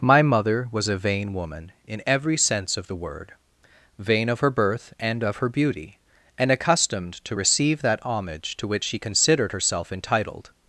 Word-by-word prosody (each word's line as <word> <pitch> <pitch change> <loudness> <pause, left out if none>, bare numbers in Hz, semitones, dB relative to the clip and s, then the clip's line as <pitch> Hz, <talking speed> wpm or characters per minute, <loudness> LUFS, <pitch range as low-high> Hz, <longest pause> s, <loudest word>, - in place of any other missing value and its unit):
"My 135 +3 +8
mother 115 -3 +2
was 105 -2 -1
a 105 -2 -1
vain 100 +1 -2
woman 85 -1 -10
in 110 -1 -10
every 135 +4 +2
sense 110 - +2
of 100 -3 -10
the 95 - -8
word 85 -1 -12 0.7
vain 110 +2 +1
of 120 -1 -1
her 140 - +3
birth 110 -3 -2
and 115 +1 -2
of 105 0 -2
her 130 -2 -1
beauty, 120 - -3 0.4
and 130 +1 +3
accustomed 115 - +1
to 110 - -6
receive 145 +10 +3
that 110 -4 +1
homage 95 -10 -6
to - - -7
which 105 -1 -2
she 115 - -4
considered 115 +5 +3
herself 90 -3 -1
entitled. 95 - -3
110 Hz, 180 wpm, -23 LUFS, 100-130 Hz, 0.7 s, My